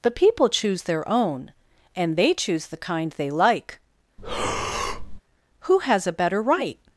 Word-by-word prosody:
The 240 - +3
people 360 - +4
choose 195 -6 0
their 160 -3 -3
own 200 - -1 0.4
and 170 -3 -1
they 250 - +5
choose 175 - -2
the 160 - -13
kind 165 -2 -5
they 145 -2 -4
like. 180 +11 +1 1.8
Who 375 +1 +4
has 210 - +1
a 175 - 0
better 180 +4 0
right? 300 +9 0
185 Hz, 145 wpm, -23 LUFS, 165-240 Hz, 1.8 s, they